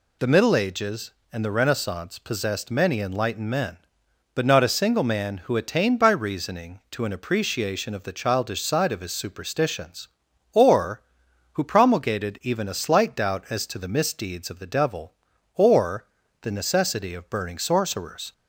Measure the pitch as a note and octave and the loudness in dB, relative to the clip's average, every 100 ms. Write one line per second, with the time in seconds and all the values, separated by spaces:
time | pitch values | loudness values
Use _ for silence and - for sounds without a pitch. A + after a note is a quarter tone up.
0 | _ _ B2 D#3+ A#3 C#3+ G2 F#2 G2+ A2 | _ _ 4 4 6 2 0 -4 -6 -6
1 | - _ _ A2+ G#2+ G#2 C3+ C3+ - F2 | -12 _ _ -4 -2 2 2 2 -2 -6
2 | F2+ - - G#2+ A2 G#2 - A#2 F3+ A#2+ | -10 -16 -8 -4 -2 -4 -4 0 0 0
3 | G2 F#2+ A2+ G#2 A2 C3 G#2 F2 _ _ | -4 -2 -2 -2 -4 -4 -4 -10 _ _
4 | _ _ _ - B2 C3+ B2 - G#3 A#3 | _ _ _ -2 6 6 6 2 2 2
5 | B2+ G#2+ G2+ G2 - A#2 - D#3+ G#3+ A#3+ | 0 0 -2 -6 -2 -2 0 0 0 4
6 | A3+ F#3 G#2 F#2+ - F2+ E2+ F#2 _ - | 4 4 -2 -4 -8 -10 -12 -18 _ -6
7 | A2+ F#2+ - G3+ G3+ - G2+ F#2+ - G2+ | -4 -4 -2 -2 0 -2 -2 -4 -6 -8
8 | - - B2 B2+ A#2+ G2 - D#3 F#3 G2+ | -10 -4 0 0 0 -6 -2 0 0 -2
9 | F2 - G#2 - F#2+ - D#3+ - - - | -6 -8 -8 -10 -8 -2 -2 -2 -12 -16
10 | - _ _ _ _ G#3+ B3+ B2+ F2 A2 | -20 _ _ _ _ 6 8 6 2 -8
11 | _ _ _ _ _ - C#3+ G3 B3+ G#3 | _ _ _ _ _ -6 4 6 6 4
12 | B2+ G#2+ G#2 G2+ B2 A2+ G2+ G2+ - E3 | 0 -2 -4 -6 -6 -4 -4 -6 2 2
13 | A3+ - G2+ F#2+ - A2 - G#2 F2+ B2 | 2 -2 -2 -2 -6 -8 -6 -10 -4 -2
14 | D#3 - G2+ F2 - E2 F2+ C3 D3 F2 | -2 -6 -8 -8 -12 -14 -6 -2 -2 -4
15 | D#2+ _ _ _ _ - G#3+ F3+ F2 G2+ | -14 _ _ _ _ 2 6 6 2 -6
16 | _ _ _ _ A2+ G2+ - - F3+ A2 | _ _ _ _ -6 -4 0 0 0 -4
17 | F#2 F2 - G#2 F2 E2+ - F3 F#3+ - | -6 -10 -6 -6 -6 -8 0 0 0 -6
18 | E2 - - _ | -8 -14 -16 _